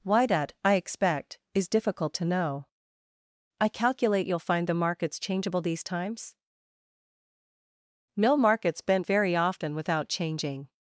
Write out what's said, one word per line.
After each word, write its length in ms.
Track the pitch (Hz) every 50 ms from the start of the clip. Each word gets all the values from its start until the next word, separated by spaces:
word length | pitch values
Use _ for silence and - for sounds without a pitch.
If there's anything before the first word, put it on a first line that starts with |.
| _
"Why 220 | 190 202 233 254
that, 280 | 240 196 156 147 - _ _ -
I 120 | 196 202
expect, 640 | 185 - - - _ 202 180 160 139 - _ - _ _ _ _
is 140 | 196 180
difficult 460 | - - 220 - 214 - - 165 156 -
to 100 | - 175
know." 400 | 170 180 185 175 151 139 143 139 _ _ _ _ _ _ _ _ _ _ _ _ _ _ _ _ _ _ _
"I 100 | 214 214
calculate 560 | - - 226 254 262 - 247 220 208 196 185
you'll 140 | - 180 165
find 280 | - - 175 175 175
the 60 | 170 170
markets 460 | 170 170 170 175 _ 175 156 - -
changeable 420 | - - 190 190 190 196 175 180
these 220 | 165 170 165 160 -
times?" 520 | - 185 175 180 202 226 - - - - _ _ _ _ _ _ _ _ _ _ _ _ _ _ _ _ _ _ _ _ _ _ _ _ _ _ _ _ _ _ _ _ _ _ _ _
"Mill 220 | 202 208 240 294
markets 440 | 294 247 214 220 220 - 175 160 -
ben't 240 | _ - 190 190 175
very 320 | - 196 208 208 185 175
often 400 | 170 170 180 185 _ - 151 151
without 320 | 156 156 - 165 156 147 -
changing." 600 | - - 175 160 156 151 - 147 135 135 139 _ _ _ _